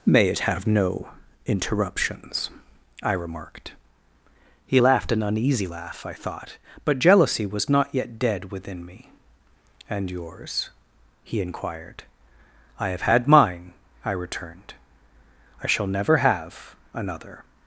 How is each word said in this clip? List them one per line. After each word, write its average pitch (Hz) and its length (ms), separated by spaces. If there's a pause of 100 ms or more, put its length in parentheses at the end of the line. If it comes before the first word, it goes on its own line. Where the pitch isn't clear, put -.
"'May 117 240
it 92 100
have 90 260
no 101 440 (360)
interruptions,' - 1040 (540)
I 113 100
remarked. 82 600 (920)
"He 131 160
laughed 123 320
an 110 120
uneasy 110 440
laugh, 85 400
I 87 80
thought - 440 (280)
but 135 140
jealousy 160 460
was 104 220
not 143 240
yet 117 280
dead 98 320
within 92 340
me. - 240 (800)
"'And 98 220
yours?' 90 580 (540)
he 107 180
inquired. 85 600 (760)
"'I 101 100
have 92 120
had 120 260
mine,' 90 460 (320)
I 107 60
returned. 90 640 (880)
'I - 40
shall 101 200
never 101 300
have 95 580 (180)
another.' 95 500 (220)